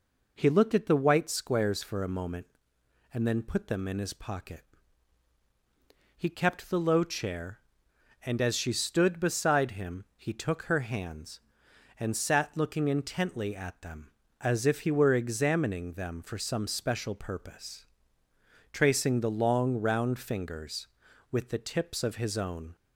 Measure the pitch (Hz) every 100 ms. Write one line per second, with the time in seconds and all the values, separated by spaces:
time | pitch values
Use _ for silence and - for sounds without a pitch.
0 | _ _ _ - 147 160 220 208 - 147
1 | 139 151 - - - 120 104 101 - 101
2 | 92 92 90 87 - _ _ _ _ _
3 | _ 120 117 113 117 - - 101 95 98
4 | 98 - - 95 - 82 _ _ _ _
5 | _ _ _ _ _ _ _ _ _ _
6 | _ _ 170 - 180 - - 180 165 160
7 | 170 - 104 87 87 104 _ _ _ _
8 | _ _ - 120 120 113 123 113 - 165
9 | 180 170 175 - 160 147 135 98 90 90
10 | - _ - 110 - 160 - 160 113 113
11 | 87 78 78 - _ _ _ - _ -
12 | 113 110 - 147 147 156 151 156 147 143
13 | 135 - 180 120 101 95 92 - 82 78
14 | 73 _ _ _ 120 120 131 147 160 147
15 | 143 127 120 110 143 165 127 90 87 85
16 | 90 85 - 104 - 117 104 - - 117
17 | - 98 - 92 - - - - _ _
18 | _ _ _ _ _ _ _ - 147 131
19 | 139 123 113 107 117 123 127 123 107 113
20 | 120 123 - 104 87 80 78 - - _
21 | _ - _ 123 120 117 - 170 165 -
22 | 120 107 117 104 95 85 80 - _